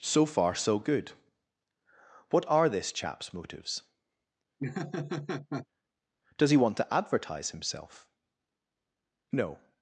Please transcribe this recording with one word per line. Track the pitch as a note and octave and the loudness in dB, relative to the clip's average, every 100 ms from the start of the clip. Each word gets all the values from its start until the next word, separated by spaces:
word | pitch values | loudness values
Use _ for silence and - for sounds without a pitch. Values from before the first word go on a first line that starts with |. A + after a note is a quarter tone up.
So | - D#3 | 2 4
far | D3+ - F2 | 4 4 2
so | - - G#2+ | 2 0 0
good. | A2 C#3 - - _ _ _ _ _ _ _ _ - - _ | 0 -2 -4 -18 _ _ _ _ _ _ _ _ -20 -20 _
What | F3 - | 0 4
are | D#3 D#3+ | 4 4
this | G2 - | 2 -4
chap's | - F2 - - | -6 -6 -8 -12
motives? | F2 - - - - _ _ _ _ _ _ _ _ C3+ F#3+ D3+ F3 D3 D#3+ D3 C#3+ - C3+ - _ _ _ _ _ _ - | -12 -12 -12 -10 -10 _ _ _ _ _ _ _ _ -6 -6 -6 -6 -6 -6 -6 -8 -6 -8 -8 _ _ _ _ _ _ 2
Does | D3 | 6
he | D3 | 6
want | A#2 G#2+ | 6 2
to | - | 0
advertise | D3+ G#3 A2+ - D2+ - | 0 0 -2 -2 -8 -8
himself? | E2 - D2+ D#2 - _ _ _ _ _ _ _ _ _ _ _ _ _ | -8 -8 -8 -14 -20 _ _ _ _ _ _ _ _ _ _ _ _ _
No | C#3 F2+ C#2+ _ _ | -2 -2 -6 _ _